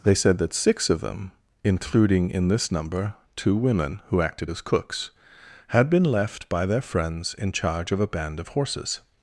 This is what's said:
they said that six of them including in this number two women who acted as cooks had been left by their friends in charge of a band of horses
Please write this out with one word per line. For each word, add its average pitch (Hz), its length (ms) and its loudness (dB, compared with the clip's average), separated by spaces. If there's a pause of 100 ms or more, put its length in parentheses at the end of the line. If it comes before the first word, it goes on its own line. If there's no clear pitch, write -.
they 98 120 6
said 95 240 4
that 85 140 -2
six - 360 0
of 80 120 2
them 92 300 -8 (320)
including 98 680 4
in 92 160 0
this 104 240 0
number 90 420 -4 (220)
two 98 200 2
women 101 520 0
who 90 140 2
acted 80 300 -4
as 82 120 -8
cooks - 500 -4 (580)
had 123 200 4
been 175 160 4
left 107 440 -2
by 90 180 0
their 110 140 0
friends 82 540 -6
in 95 180 -4
charge 85 380 -4
of 98 100 -2
a 104 60 0
band 78 320 -6
of 85 100 -12
horses - 520 -6 (220)